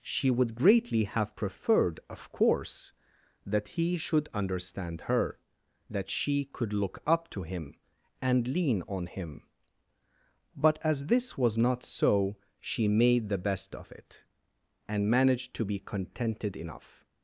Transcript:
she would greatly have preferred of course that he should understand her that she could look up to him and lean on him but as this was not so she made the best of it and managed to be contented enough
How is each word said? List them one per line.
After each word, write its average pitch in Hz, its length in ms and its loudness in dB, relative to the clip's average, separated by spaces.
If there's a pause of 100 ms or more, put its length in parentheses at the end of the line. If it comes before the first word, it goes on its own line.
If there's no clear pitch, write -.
she - 300 0
would 120 240 2
greatly 120 480 4
have 104 340 -2
preferred 101 720 0
of - 220 -14
course - 640 0 (520)
that 104 240 0
he 175 280 0
should 151 360 0
understand 92 720 -4
her 117 360 0 (520)
that 101 180 -4
she 143 360 -2
could 104 280 -4
look 98 320 -2
up 165 260 2
to 95 120 -6
him 80 320 -6 (460)
and 127 260 2
lean 135 360 0
on 92 240 -4
him 85 380 -8 (1120)
but 151 280 2
as 143 240 0
this 240 320 0
was 117 200 2
not 123 260 2
so 101 520 2 (240)
she - 280 -2
made 113 420 4
the 101 80 0
best 95 380 -2
of - 160 -12
it - 320 -18 (640)
and 208 220 0
managed 127 460 2
to 110 100 0
be 98 140 -4
contented 107 800 -4
enough - 480 -10 (180)